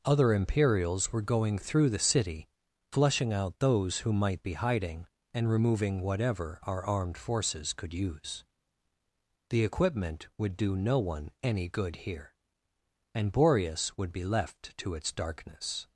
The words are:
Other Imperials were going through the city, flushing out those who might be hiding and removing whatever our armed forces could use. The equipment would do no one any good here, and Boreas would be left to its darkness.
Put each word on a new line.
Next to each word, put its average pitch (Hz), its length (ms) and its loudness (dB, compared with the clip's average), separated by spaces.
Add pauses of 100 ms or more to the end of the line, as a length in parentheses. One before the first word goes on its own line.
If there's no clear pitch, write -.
Other 139 300 6
Imperials 98 800 2
were 113 80 0
going 110 380 0
through 151 320 4
the 101 80 -2
city, 80 480 0 (440)
flushing 139 400 2
out 98 280 -2
those 104 400 2
who 113 120 0
might 101 300 0
be 92 120 -6
hiding 87 520 -4 (260)
and 117 160 0
removing 110 540 2
whatever 98 640 -2
our 95 200 -4
armed 95 360 -2
forces 98 520 -4
could 82 220 -8
use. 87 500 -6 (1080)
The 117 120 2
equipment 104 640 -2 (120)
would 98 180 -2
do 98 180 0
no 107 220 0
one 82 320 -4 (140)
any 101 240 -2
good 90 300 -4
here, 82 360 -10 (800)
and 107 180 0
Boreas 110 640 2
would 92 160 -4
be 90 140 -6
left - 520 -4
to 90 180 -4
its - 160 -6
darkness. - 840 -8